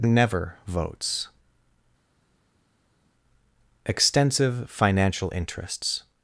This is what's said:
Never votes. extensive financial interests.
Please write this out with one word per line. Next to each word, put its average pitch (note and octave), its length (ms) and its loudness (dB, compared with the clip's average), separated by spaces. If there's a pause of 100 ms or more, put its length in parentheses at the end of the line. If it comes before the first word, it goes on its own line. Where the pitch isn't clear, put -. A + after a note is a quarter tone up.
Never A2+ 520 2 (100)
votes. - 600 -6 (2500)
extensive C3+ 880 0
financial G2 640 2
interests. - 680 -8 (200)